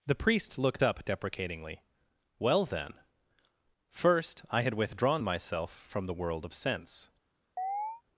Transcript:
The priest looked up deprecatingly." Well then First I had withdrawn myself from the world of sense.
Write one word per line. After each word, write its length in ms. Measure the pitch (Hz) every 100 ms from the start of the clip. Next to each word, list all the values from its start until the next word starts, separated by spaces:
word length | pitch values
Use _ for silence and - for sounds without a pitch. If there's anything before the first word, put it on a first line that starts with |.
| -
The 80 |
priest 420 | 139 - 220 - -
looked 260 | 131 -
up 220 | 123 -
deprecatingly." 800 | - 98 98 - 90 80 80 82 _ _ _ _ _ _
Well 260 | 110 175 196
then 280 | 85 71 - _ _ _ _ _ _ _ _ _
First 540 | - 170 170 - - -
I 100 | 113
had 140 | 123 110
withdrawn 480 | 104 101 127 156
myself 500 | 104 87 - 87 85 - -
from 180 | 104 92
the 80 |
world 300 | 87 87 82
of 100 | 82
sense. 580 | - 139 110 - - - _ _ _ _ - 762 807 427 932 _